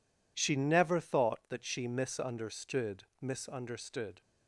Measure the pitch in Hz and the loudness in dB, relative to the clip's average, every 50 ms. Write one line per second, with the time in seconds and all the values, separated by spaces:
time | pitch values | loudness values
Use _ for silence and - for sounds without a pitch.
0 | _ _ _ _ _ _ _ - - - 151 131 139 147 160 175 180 156 180 170 | _ _ _ _ _ _ _ -2 0 2 2 2 4 6 6 6 6 6 4 0
1 | - - - 147 123 110 113 - _ _ 127 120 - - - 139 123 120 120 127 | 2 2 4 4 4 4 2 -2 _ _ -10 -8 -6 -6 -4 -4 -4 -2 0 -2
2 | 131 127 - - 135 131 120 110 113 104 - - - - - 131 117 104 98 95 | -2 -2 -2 -4 -4 -4 -4 -4 -6 -8 -8 -10 -10 -4 -2 -2 -2 -2 -4 -8
3 | - _ _ _ - 127 131 - - - 151 127 123 117 120 107 - - - 135 | -12 _ _ _ -6 -6 -4 -6 -6 -8 -8 -8 -6 -6 -8 -10 -10 -8 -6 -6
4 | 113 95 90 - _ _ _ _ _ | -6 -6 -8 -16 _ _ _ _ _